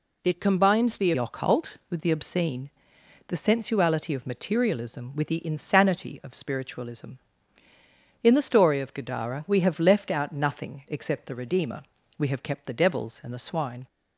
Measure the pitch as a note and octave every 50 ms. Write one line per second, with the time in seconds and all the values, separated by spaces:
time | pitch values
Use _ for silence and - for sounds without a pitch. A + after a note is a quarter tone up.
0 | _ _ _ _ _ F3+ F3 _ - G#3 G3 F3 G3 G3 G#3 A3 A#3+ A#3 - -
1 | G3 F3+ E3 B2+ A#2+ - - - - - G#3+ D#4+ - - - - _ _ F3+ D#3+
2 | - E3+ D#3+ D3+ - - - F3+ E3+ D#3+ B2+ B2+ C3+ C#3+ _ _ _ _ _ _
3 | _ _ - _ _ - F3 D#3+ - - A3 A#3 G#3+ - A#3 G3+ F3+ E3 D#3+ D#3
4 | - - D3 C3 - - B2 _ - - G3+ A#3 B3 A3+ D#3 A#2 A#2+ A2+ - B2
5 | A#2+ B2 C#3 D3 D3+ - E3 E3 - E3 D#3 D3 - - - F#3+ G3+ G3 F3+ -
6 | - - - - - B2 - - - - C#3 C3 C3 - - - B2 A#2+ A#2+ -
7 | - - B2+ C3 _ _ _ _ _ _ _ _ _ _ _ _ _ _ _ _
8 | _ _ _ _ - A#3 A#3+ D4 C#4 - - A3+ F#3+ D#3+ C#3+ C#3 C#3 - _ -
9 | B2+ C#3 C3 A#2+ A2+ A#2 B2+ C#3+ D#3 - G3+ G3 E3+ F#3 D#3 - E3 F3+ G#3 G3+
10 | - - E3+ D3+ D3 - - C#3+ D3 C#3+ - - - - - C#3 - - D3+ C#3
11 | - - D3 - _ - C3 A#2+ B2 A#2+ F3 F#3 E3 A#2+ - - C3+ _ _ _
12 | _ _ _ - D3+ B2+ C#3 C3 - - C#3+ _ _ - A#2+ A#2+ E3 F#3 D#3+ B2+
13 | A2+ A2+ - - - A#2+ A#2+ A#2+ - - - E3 D3 B2 A#2+ B2 C3 _ _ _
14 | _ _ _